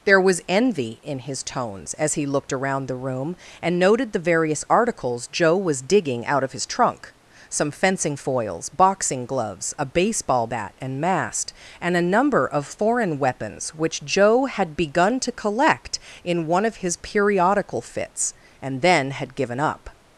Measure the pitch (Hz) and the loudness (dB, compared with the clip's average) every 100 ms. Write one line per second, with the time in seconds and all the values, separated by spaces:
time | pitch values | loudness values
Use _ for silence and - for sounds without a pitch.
0 | - 196 190 180 - 185 254 208 113 113 | 6 6 6 2 0 2 2 0 -6 -8
1 | 151 135 120 135 - 139 120 95 73 - | -8 -8 -6 -8 -6 -6 -6 -8 -12 -2
2 | 156 - 143 139 - 135 139 135 131 127 | -2 0 0 -2 -2 -4 -2 -2 -4 -6
3 | 135 127 143 180 - - 170 175 185 233 | -4 -4 -6 -8 -14 -6 -2 4 4 4
4 | 254 202 165 165 160 147 - 170 233 - | 2 -2 2 2 2 -2 2 4 4 -2
5 | 127 120 - - 165 180 185 135 131 202 | -4 -4 -6 2 4 4 0 -2 4 2
6 | 156 120 117 143 131 120 - - 214 - | 4 -4 0 0 0 -6 -6 2 2 0
7 | - _ _ - - - 151 - 190 190 | -18 _ _ -20 -10 -2 -2 2 0 2
8 | 160 143 - 127 107 85 - - 190 190 | -4 -4 -2 -2 -2 -6 -10 4 4 4
9 | - 135 120 131 110 92 - - 135 170 | -4 -4 -4 -2 -2 -6 -10 -6 -2 0
10 | 202 214 - 127 117 120 98 - 131 135 | 0 -2 0 0 0 -4 -8 -10 -8 -4
11 | 170 180 113 - - - - - 170 175 | -2 0 -2 -6 -8 -12 -20 -8 -2 0
12 | 175 202 285 202 131 147 143 - 208 240 | 2 2 2 2 0 -2 -6 -2 0 0
13 | 202 143 131 - 107 80 - 156 160 - | 0 0 -2 -2 -10 -10 -12 -4 -4 -4
14 | 143 190 208 240 269 - 170 151 160 170 | -2 4 4 4 0 -2 -4 -2 -2 2
15 | 185 254 254 - 214 214 294 - - - | 2 0 -4 -4 -4 2 2 0 -4 -12
16 | - - 180 175 156 175 220 - 185 170 | -12 -12 -2 -2 2 0 0 -2 -6 -6
17 | - 208 202 202 175 202 - - - - | -2 2 2 4 4 2 0 -6 -6 -8
18 | - - - - - - 131 131 180 170 | -8 -6 -8 -8 -20 -12 -8 0 4 4
19 | 135 131 135 135 123 120 151 - - - | 2 -6 -8 -4 -4 0 -2 -2 -14 -20
20 | _ | _